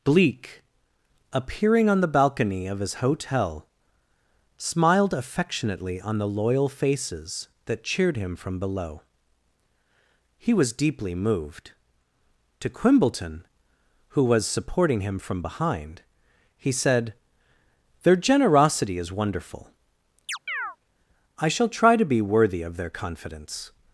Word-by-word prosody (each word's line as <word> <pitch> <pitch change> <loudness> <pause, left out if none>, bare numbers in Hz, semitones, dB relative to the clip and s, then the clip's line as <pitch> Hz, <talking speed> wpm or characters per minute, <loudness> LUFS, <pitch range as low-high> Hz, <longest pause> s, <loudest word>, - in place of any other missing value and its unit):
Bleak, 150 - +2 0.7
appearing 215 - +2
on 200 -2 +4
the 180 - +3
balcony 135 - +2
of 100 +1 -6
his 100 -2 -4
hotel, 125 - -2 0.9
smiled 180 +4 +3
affectionately 110 - -4
on 110 +2 -4
the 105 -1 -2
loyal 115 +7 +1
faces 135 - -4 0.2
that - - -5
cheered 185 -3 0
him 90 -4 -6
from 95 +2 -8
below. 90 -5 -7 1.4
He 235 +1 +1
was 130 - +2
deeply 120 - -2
moved. 90 -5 -4 0.9
To - - -3
Quimbleton 145 - +2 0.7
(who 145 - +2
was 115 -4 +3
supporting 155 - 0
him 95 -1 -5
from 90 -1 -7
behind) 85 - -5 0.6
he 135 - -2
said: 120 -4 +1 0.9
"Their 175 +2 +8
generosity 155 - +4
is 90 +1 -7
wonderful. 100 -2 -6 1.7
I 155 - -1
shall 195 +10 +2
try 230 +1 +6
to 225 - +3
be 120 - +1
worthy 105 -3 +2
of 85 0 -10
their 90 -3 -7
confidence. 80 -5 -10
115 Hz, 115 wpm, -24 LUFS, -, 1.7 s, Their